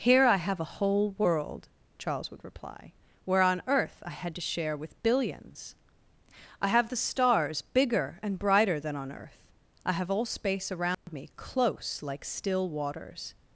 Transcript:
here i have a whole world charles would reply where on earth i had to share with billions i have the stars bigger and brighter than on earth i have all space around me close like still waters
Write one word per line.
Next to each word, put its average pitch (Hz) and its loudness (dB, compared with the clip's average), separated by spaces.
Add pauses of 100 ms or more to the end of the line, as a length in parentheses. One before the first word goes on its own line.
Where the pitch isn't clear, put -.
here 262 8
i 214 6
have 175 -2
a - -8
whole 202 2
world 170 0 (300)
charles - -4
would - -16
reply - -14 (300)
where 185 2
on 185 2
earth 247 0
i - -8
had 160 -6
to 165 -8
share 156 -4
with 147 -10
billions 233 -2 (840)
i 196 0
have 226 4
the 247 -4
stars 196 2
bigger 226 2
and 202 -2
brighter 196 4
than 147 -4
on 135 -6
earth - -16 (400)
i 180 0
have 175 -2
all 202 0
space - -4
around 175 -4
me 151 -10
close - -2
like 143 -8
still 185 -2
waters 151 -8 (200)